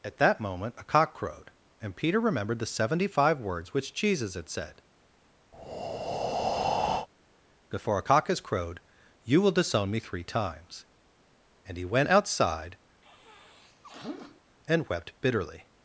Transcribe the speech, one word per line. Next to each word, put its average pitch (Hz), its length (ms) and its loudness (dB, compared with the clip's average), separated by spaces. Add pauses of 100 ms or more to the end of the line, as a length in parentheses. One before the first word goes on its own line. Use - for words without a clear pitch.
At 107 140 -10
that 175 220 4
moment 98 400 -4
a - 40 -18
cock 156 300 4
crowed; - 380 -10 (280)
and 98 160 -8
Peter 170 240 0
remembered 117 380 0
the 113 80 -4
seventy 160 480 0
five 147 260 4
words 90 320 -6
which 135 220 -4
Jesus 147 400 0
had 87 160 -10
said,' 78 320 -10 (3000)
Before 101 280 -2
a 92 60 -4
cock 143 280 4
has 185 120 0
crowed, 87 400 -4 (420)
you 143 200 4
will 202 80 6
disown 113 400 2
me 110 80 0
three 90 260 -8
times'; 85 600 -6 (800)
and 90 100 -10
he 90 80 -6
went 127 240 2
outside, 90 680 2 (1900)
and 165 220 2
wept 85 320 -6
bitterly. 90 460 -2 (180)